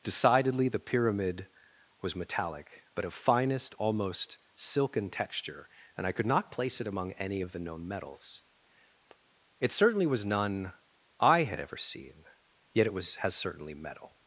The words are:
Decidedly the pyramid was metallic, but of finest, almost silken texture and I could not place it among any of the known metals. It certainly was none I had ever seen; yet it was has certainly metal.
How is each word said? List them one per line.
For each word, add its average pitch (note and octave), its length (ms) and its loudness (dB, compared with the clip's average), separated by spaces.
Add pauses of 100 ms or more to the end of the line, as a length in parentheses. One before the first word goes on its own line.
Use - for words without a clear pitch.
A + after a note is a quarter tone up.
Decidedly C3 640 4
the A2+ 120 0
pyramid G2+ 640 2 (560)
was F2+ 140 -4
metallic, E2+ 680 -6 (120)
but F#2 100 -2
of E2+ 80 -6
finest, C3 640 2
almost G#2+ 640 -2 (160)
silken B2 560 -2
texture - 580 -8 (260)
and F#2 120 -2
I F#2+ 40 2
could G#2 140 0
not C3+ 260 2
place B2+ 300 -2
it G#2+ 60 -4
among F#2+ 260 -4
any G2 280 -4
of F2+ 120 -4
the F2+ 80 -8
known E2+ 280 -8
metals. E2 560 -10 (1160)
It B2 140 0
certainly G#3 340 4
was A#2+ 180 0
none G2+ 460 0 (480)
I D#3+ 240 6
had F#2+ 160 -4
ever C#2+ 160 -10
seen; D#2 500 -10 (480)
yet A2 140 4
it G#2+ 60 -2
was F#2 240 -6
has F#2+ 180 -2
certainly D#2 400 -6
metal. D2+ 400 -14 (120)